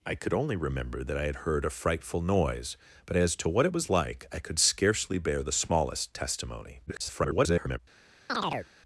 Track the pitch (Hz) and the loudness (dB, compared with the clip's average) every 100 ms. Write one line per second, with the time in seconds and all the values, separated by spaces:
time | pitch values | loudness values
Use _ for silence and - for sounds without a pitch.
0 | - 76 - 92 147 98 73 65 62 62 | -6 -4 0 0 0 0 -2 -2 -4 -6
1 | 67 71 73 71 82 76 76 - 85 82 | -4 -2 -2 -2 -2 0 0 0 -2 -2
2 | - 87 85 98 71 60 60 - - - | -2 -4 2 2 2 -2 -8 -12 -18 -20
3 | - 87 87 - 85 95 110 85 - 90 | -2 2 4 2 2 4 4 2 2 2
4 | 65 60 - - - 78 - - 98 110 | 2 -6 -10 -10 -4 2 2 6 4 4
5 | - 92 80 71 67 - - 82 67 - | -2 -2 0 0 0 -2 2 2 2 -2
6 | - - 67 - 60 57 50 - - - | -6 -6 -6 -4 -6 -10 -12 -14 -10 -8
7 | - - - 101 151 87 - 64 _ - | -8 -2 0 4 4 4 0 -6 _ -20
8 | - - - 233 370 123 - - | -20 -20 -6 -2 -2 -4 -8 -18